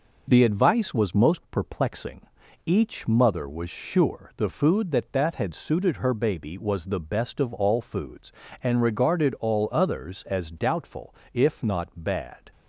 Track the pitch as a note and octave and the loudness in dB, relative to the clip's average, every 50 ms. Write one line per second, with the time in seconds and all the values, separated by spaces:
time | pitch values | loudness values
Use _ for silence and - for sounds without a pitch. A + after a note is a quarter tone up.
0 | _ _ _ _ _ - B2+ A#2+ B2 A2+ G#2 G2+ B2 D3+ G#3+ A#3+ G#3 - - A#2+ | _ _ _ _ _ 4 6 6 6 4 4 4 4 4 4 2 -2 0 0 0
1 | G#2+ F#2 - G2+ A2 C#3 F3+ - _ _ - G#2+ F#2 _ - - C3+ A#2 - - | 0 2 4 4 4 4 2 0 _ _ -4 -4 -4 _ -2 -2 -2 -2 -2 -8
2 | - - - - - _ _ _ _ - - _ _ D#3 F3 G#3+ A3+ - - - | -12 -12 -12 -12 -20 _ _ _ _ -20 -20 _ _ 0 2 2 2 0 -4 -8
3 | - - A2 A#2 B2+ A2+ E2 E2+ C#2+ C#2 D2 E2 F2 F2 - - - - - F#3 | -2 0 4 4 4 4 2 0 -8 -6 -6 -6 -6 -6 -8 -12 -14 -2 2 2
4 | D#3+ - - - - - _ - A2 F#2+ - - C#3+ D3+ F#3 G#3+ A3 F3 C#3+ B2 | 2 2 0 -6 -16 -20 _ -2 -2 -2 0 2 2 2 4 2 0 0 -2 -2
5 | - _ - C3 C#3+ E3 - - A2+ F2+ D#2+ - - - D3+ F3+ F#3+ F#3+ B2+ F#2 | -2 _ -2 0 0 0 -2 -2 -4 -4 -4 -10 -4 -2 -2 0 0 -2 -2 0
6 | F#2 C3 B2 G#2+ A#2 A2 F#2+ D#2+ - D2+ E2+ F#2+ G#2 G#2 G2+ F#2 E2+ F#2+ G2 F#2 | -2 -2 0 0 0 -2 -2 -2 -6 -10 -10 -6 -2 -2 -2 -2 -2 -4 -4 -4
7 | D#2 D2+ G#2 G#2+ B2 - - - C#3 A#2+ A#2+ - G2+ G2+ A2 A#2+ - - - G2 | -4 -4 -4 -4 -4 -4 -2 -4 -4 -4 -2 -2 0 0 0 0 -4 -6 -6 -6
8 | D2+ B1+ B1+ - - - _ - - - - - - B2 A#2+ B2 A#2 A#2 A2 G2+ | -6 -6 -12 -18 -20 -20 _ -20 -20 -20 -18 -4 -2 0 2 2 2 2 2 2
9 | B2 D3 F3 E3+ D#3 C3+ A#2 - - A2+ A2 G#2+ G#2+ G#2 A2+ C#3 F#3 E3 G2 C2+ | 2 2 2 2 0 0 0 -2 -2 0 0 0 0 0 0 0 0 0 -2 -6
10 | C2 E2 F#2 - - - G2 F#2+ F2 D#2+ E2 D#2+ - B2 D#3 F3 - - - - | -6 -10 -12 -12 -6 -4 -4 -4 -4 -6 -6 -2 -2 -2 -2 -2 -6 -10 -14 -14
11 | - - _ - - - - A#2 B2+ D3 - - - G#2+ G2 F2 E2+ - _ E2 | -14 -14 _ -20 -20 -8 0 2 2 2 2 0 -2 -2 -2 -2 -4 -6 _ -8
12 | D#2+ G2+ F#2+ E2+ B1+ B1 - - _ - _ _ _ | -4 -4 -4 -4 -4 -10 -16 -20 _ -20 _ _ _